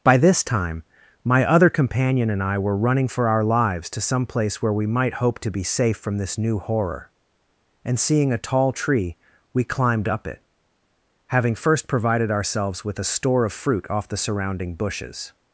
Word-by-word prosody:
By 130 -1 +8
this 175 +6 +6
time 85 -8 -3 0.4
my 125 +2 +4
other 170 +2 +7
companion 130 -4 +1
and 100 -2 -2
I 95 +1 -1
were 100 0 -1
running 130 +5 +2
for 125 -1 -1
our 110 0 +2
lives 110 -7 +1
to - - -6
some 125 +5 0
place 110 -3 -3
where 110 -2 0
we 105 +1 -1
might 125 +3 -1
hope 120 -1 +1
to 115 - -5
be 100 0 -5
safe 110 +4 +1
from 105 -2 -5
this 100 0 -4
new 110 0 -1
horror, 105 -2 -4 0.7
and 125 -1 -1
seeing 145 +2 +3
a 115 - 0
tall 130 +1 +1
tree 110 - -1 0.3
we 125 -1 +1
climbed 120 -6 0
up - - -3
it, - - -10 0.9
having 120 -3 +1
first 155 0 +1
provided 115 -3 +1
ourselves 100 -1 -2
with 105 -1 -6
a 100 - -4
store 125 +5 +2
of 105 - -2
fruit 115 -4 -2
off 105 0 -3
the 105 - -6
surrounding 95 -3 -3
bushes. - - -7
115 Hz, 190 wpm, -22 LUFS, 100-125 Hz, 0.9 s, By